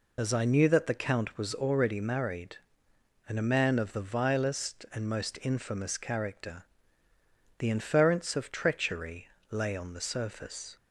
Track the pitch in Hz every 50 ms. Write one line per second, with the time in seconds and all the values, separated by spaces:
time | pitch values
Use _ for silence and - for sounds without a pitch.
0 | _ _ _ - 117 107 123 117 113 120 127 143 156 156 165 156 - - 123 -
1 | - - 131 120 110 - - - 107 95 - - 135 135 139 139 127 110 107 104
2 | 101 110 123 135 131 104 90 87 87 87 - - _ _ _ _ _ _ _ _
3 | _ _ _ _ _ - 110 110 110 117 127 131 131 131 131 120 107 98 - 107
4 | 98 95 113 120 123 131 135 135 131 139 139 - - - - - - - - 113
5 | 107 107 110 110 98 - - - - 135 131 127 - - 110 98 98 90 - -
6 | - - 120 113 107 101 95 _ - 107 85 76 - _ _ _ _ _ _ _
7 | _ _ _ _ _ _ _ _ _ _ _ _ 127 113 110 110 - - - 151
8 | 156 165 175 170 - - - 147 - - - - - 170 - - - - 92 82
9 | 82 82 85 87 - _ _ _ _ _ 110 107 110 104 98 92 87 90 87 85
10 | - - - 127 117 107 - - - - - - - - - _ _ _